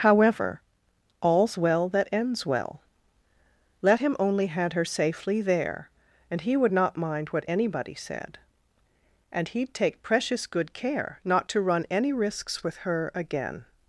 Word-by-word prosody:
However, 215 +1 +5 0.6
all's 185 +4 +4
well 170 +1 +3
that 200 0 +1
ends 230 +3 0
well. - - -3 1.0
Let 210 +5 +6
him 285 +1 +1
only 195 0 +2
had 175 0 -2
her 170 -1 +2
safely 195 +7 -1
there, 180 -6 -1 0.4
and 170 0 -3
he 255 +4 +1
would 240 -6 +4
not 185 -3 +2
mind 155 -2 -3
what 160 -1 -2
anybody 205 +6 -1
said; - - -10 0.9
and 170 -2 -2
he'd 255 +6 -4
take - - -1
precious 235 +1 +1
good 170 -3 -3
care 265 +4 -4
not 185 -1 +2
to 210 - +2
run 175 -4 +1
any 230 +10 +1
risks 210 -5 -2
with 170 -2 -5
her 165 -3 -2
again. 155 -7 -5
190 Hz, 150 wpm, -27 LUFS, 170-220 Hz, 1.0 s, Let